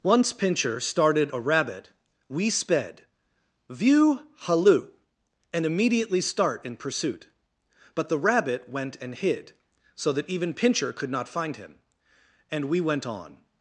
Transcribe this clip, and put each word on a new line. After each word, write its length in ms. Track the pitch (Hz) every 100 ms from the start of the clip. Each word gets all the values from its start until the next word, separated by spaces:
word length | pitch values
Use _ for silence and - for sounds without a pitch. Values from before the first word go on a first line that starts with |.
Once 300 | 175 240 240
Pincher 460 | - 196 175 123 117
started 520 | - - 156 151 143
a 80 | 131
rabbit. 480 | 120 160 131 95 - _ _ _ _
We 200 | 139 220
sped, 520 | - - 156 95 - _ _ _ _ _ _ _
'View 520 | 127 226 294 302 269 - _
Halloo!' 480 | - 170 190 147 - _ _ _ _ _ _
and 120 | 170
immediately 560 | 160 170 233 233 220 185
start 440 | - - 175 113
in 120 | 127 117
pursuit; 500 | 139 - 156 - - _ _ _ _ _ _
but 120 | - 160
the 100 | 156
rabbit 520 | 180 240 147 123 -
went 260 | 135 135 -
and 120 | 127
hid, 420 | 120 190 120 - _ _ _ _ -
so 160 | 156
that 180 | 139 143
even 240 | 185 175
Pincher 400 | - 240 233 131
could 160 | - 135
not 180 | 131 123
find 300 | 170 160 127
him, 200 | 87 76 _ _ _ _ _ _ _
and 160 | 151 139
we 120 | 175
went 280 | 160 147 131
on. 320 | 104 80 - _ _